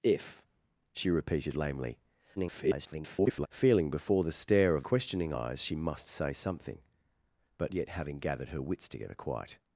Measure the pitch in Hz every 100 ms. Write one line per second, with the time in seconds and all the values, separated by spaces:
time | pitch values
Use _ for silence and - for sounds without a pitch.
0 | 120 95 - - _ _ _ _ _ -
1 | 92 85 - 80 71 71 73 69 64 57
2 | _ _ _ 98 87 - 82 73 - 78
3 | 76 - 95 - - - 131 107 78 76
4 | - 98 82 - - 101 95 78 67 127
5 | - 92 82 65 58 67 - 78 80 76
6 | - - 73 69 98 87 - 52 _ _
7 | _ _ _ _ _ - 85 90 - 85
8 | 73 71 71 65 67 76 67 90 - 58
9 | 50 - - 57 - - _